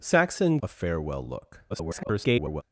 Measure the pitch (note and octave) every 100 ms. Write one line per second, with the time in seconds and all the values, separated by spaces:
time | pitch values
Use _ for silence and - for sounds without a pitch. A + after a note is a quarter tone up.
0 | - E3+ F3 - F#3 D3+ G#2 - F2 E2
1 | D2+ C#2 B1 B1 _ - _ - E2 -
2 | - G#2 B2 A#2+ D2 D2+ -